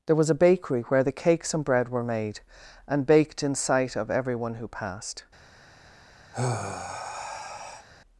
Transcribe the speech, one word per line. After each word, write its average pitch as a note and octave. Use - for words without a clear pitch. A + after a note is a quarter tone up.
There D#3+
was D#3
a D#3
bakery F3
where C3+
the C3
cakes -
and D#3
bread B2
were B2
made A2
and C#3+
baked D#3
in C#3
sight C3
of G#2+
everyone A#2
who A#2
passed. -